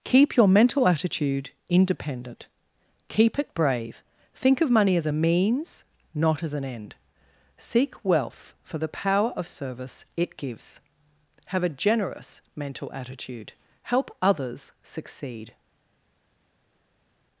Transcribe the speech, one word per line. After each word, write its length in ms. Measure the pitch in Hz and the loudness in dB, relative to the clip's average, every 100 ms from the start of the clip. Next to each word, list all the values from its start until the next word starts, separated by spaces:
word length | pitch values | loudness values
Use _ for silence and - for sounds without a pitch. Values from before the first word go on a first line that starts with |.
Keep 320 | - 262 285 | 4 4 6
your 120 | - 196 | 6 6
mental 400 | 196 240 285 214 | 6 6 4 2
attitude 640 | 165 175 - 143 135 139 _ _ | 2 -2 -2 -2 -2 -6 _ _
independent. 800 | 175 185 170 151 127 123 - - _ _ _ _ _ _ | 4 4 0 -4 -8 -10 -16 -20 _ _ _ _ _ _
Keep 300 | - 226 - | 2 4 2
it 160 | 294 | -4
brave. 500 | - 151 123 117 - _ _ _ | 0 0 0 -6 -12 _ _ _
Think 280 | - 262 262 | -2 2 2
of 100 | 294 | 4
money 260 | 233 202 175 | 4 4 2
as 80 | |
a 60 | 147 | 0
means, 760 | 151 165 175 196 254 330 - _ _ _ | 0 2 2 2 0 -4 -14 _ _ _
not 300 | 151 160 156 | 0 0 0
as 100 | 165 | -4
an 120 | 143 | -4
end. 300 | 135 120 104 - _ _ _ _ _ _ | -6 -8 -12 -16 _ _ _ _ _ _
Seek 480 | - 233 285 - | 0 0 0 -2
wealth 500 | 196 160 123 - - _ | 2 2 0 -10 -20 _
for 160 | - 156 | -10 -6
the 120 | 151 | -6
power 420 | - 196 196 226 | -4 0 2 0
of 120 | - 170 | -2 -8
service 580 | - 135 123 127 - - - | -8 -8 -8 -10 -12 -10 -4
it 200 | 175 - | -4 -4
gives. 440 | 139 110 - - _ _ _ _ _ _ - | -8 -8 -14 -20 _ _ _ _ _ _ -6
Have 160 | 190 | -2
a 60 | 175 | -2
generous 720 | 135 202 226 165 - 135 - _ | 0 0 0 -2 -6 -12 -16 _
mental 360 | - 143 135 139 | -8 -8 -8 -10
attitude. 600 | 135 127 131 - 120 104 _ _ _ | -8 -10 -12 -10 -12 -12 _ _ _
Help 320 | - 247 277 - | -2 -2 -2 0
others 520 | 190 165 127 139 - _ | 2 2 -2 -8 -14 _
succeed. 720 | - - - - 131 117 110 _ _ _ _ _ _ _ _ _ _ _ _ _ _ _ _ _ _ _ | -12 -10 -10 -10 -10 -10 -12 _ _ _ _ _ _ _ _ _ _ _ _ _ _ _ _ _ _ _